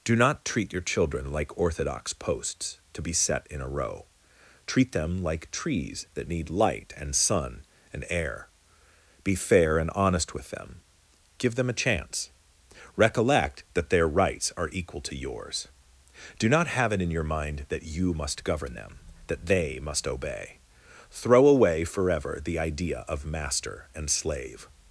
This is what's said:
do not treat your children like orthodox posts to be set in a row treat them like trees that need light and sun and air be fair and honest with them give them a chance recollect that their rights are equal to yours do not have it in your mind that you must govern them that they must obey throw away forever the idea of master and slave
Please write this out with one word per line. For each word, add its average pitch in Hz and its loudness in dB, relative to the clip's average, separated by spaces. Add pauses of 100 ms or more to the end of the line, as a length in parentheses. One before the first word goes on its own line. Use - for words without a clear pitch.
do 117 2
not 123 4
treat - -2
your 82 -4
children 69 0
like 76 -4
orthodox 73 -2
posts - -6 (140)
to - -8
be 82 -6
set - 0
in 73 -8
a 65 -6
row 58 -6 (580)
treat - 2
them 87 0
like 82 -2
trees - -4
that 64 -6
need 80 -4
light 80 0
and 71 -6
sun 65 0 (300)
and 69 -8
air 78 -4 (760)
be 98 0
fair 82 6
and 82 0
honest 95 2
with - -10
them - -14 (560)
give 120 0
them 123 0
a 120 -4
chance - -2 (640)
recollect 110 2 (120)
that 82 0
their 82 6
rights 80 0
are 82 -4
equal 85 -8
to - -10
yours 65 -8 (720)
do 214 4
not 160 4
have 120 0
it 101 0
in 87 0
your 80 0
mind 76 -4
that 80 -4
you 85 -2
must 73 -6
govern 73 -4
them 50 -16 (260)
that 82 -6
they 80 0
must 71 -6
obey 64 -8 (500)
throw 123 8
away 98 6
forever 80 -2
the 82 -2
idea 78 -4
of 73 -6
master 76 -6
and 76 -6
slave 62 -4 (220)